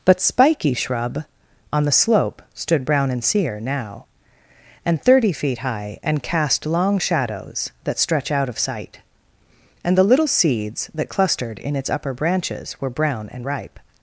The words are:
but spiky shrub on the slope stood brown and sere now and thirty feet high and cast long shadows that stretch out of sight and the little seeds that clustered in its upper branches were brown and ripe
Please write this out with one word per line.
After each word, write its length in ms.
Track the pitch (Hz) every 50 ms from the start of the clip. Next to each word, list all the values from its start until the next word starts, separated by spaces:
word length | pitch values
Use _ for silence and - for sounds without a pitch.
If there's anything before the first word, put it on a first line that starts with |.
| _
but 160 | - 180 -
spiky 540 | - - - - 254 311 320 _ - 147 123
shrub 500 | - - - 127 117 117 123 127 151 156 _ _ _ _ _ _ _ _ _
on 140 | - 151 147
the 60 | 147
slope 500 | 135 - - 226 233 180 120 104 - - - _ _
stood 320 | - - - 170 139 131
brown 260 | 143 151 143 139 135
and 120 | 127 120 113
sere 360 | - - 208 175 123 107 107
now 460 | 110 127 139 139 113 104 101 - - _ _ _ _ _ _ _ _ _ _ _ _ - - _ _
and 160 | - 165 151
thirty 320 | - 247 262 262 226 208
feet 280 | 156 - - 143 123 -
high 400 | 120 131 117 104 104 104 101 -
and 220 | - 156 156 147 -
cast 420 | - - 165 151 139 - - -
long 320 | 151 160 175 185 196 202
shadows 760 | 190 - - 170 147 127 117 104 95 101 98 - - - - _ _ _
that 160 | - 123 -
stretch 320 | - - 165 147 - -
out 180 | 151 139 139 127
of 80 | 117
sight 420 | - - - 123 110 104 - - - _ _ _ _ _ _ _ _ _ _ _ _ _ _ _ _ -
and 140 | 170 185
the 60 | 185 190
little 240 | 202 240 277 320
seeds 640 | 285 - - - 156 123 107 104 107 113 - - - -
that 140 | 156 - -
clustered 500 | - - 190 180 - - 127 113 110 -
in 160 | - 139 147
its 140 | 139 135 -
upper 240 | - 143 - 143 127
branches 600 | 120 151 165 185 185 - - 110 - - - - _
were 100 | 139 131
brown 400 | 123 - 151 151 127 110 107 -
and 160 | - 123 120
ripe 340 | 135 143 123 98 - _ - - _ _ _